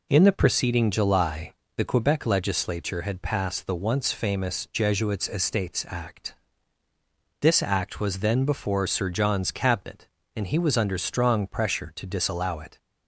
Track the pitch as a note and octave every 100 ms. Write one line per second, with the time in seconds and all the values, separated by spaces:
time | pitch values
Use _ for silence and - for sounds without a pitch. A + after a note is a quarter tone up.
0 | _ C#3+ G3 - C3 - B2 A#2+ A2+ G#2
1 | G2+ F#2+ E2 D#2 D#2+ _ _ - G#2+ B2+
2 | A#2+ D#3 A#2+ G2 F#2+ - - F2 - F2+
3 | F#2 F#2+ - G#2 F#2+ - - F2+ G2+ C3+
4 | - - G#2 G2 F#2 - - - G#2+ G2+
5 | G#2+ G2+ - G2+ - G#2+ F2+ - - F2
6 | E2 - - - _ _ _ _ _ _
7 | _ _ _ _ D3+ - - G2 F#2 -
8 | G#2 F#2+ G#2+ A#2+ C3+ C#3+ G#2 G2 F#2 -
9 | F#2+ E2+ G#2 G2 F#2 - C3 A#2 - -
10 | - _ _ - F#2+ D#3 F3 B2+ G#2 F#2
11 | - - B2 A2 G2 - A2 - D#2 -
12 | F#2 F#2 - F2 F2+ D#2+ D#2 - _ _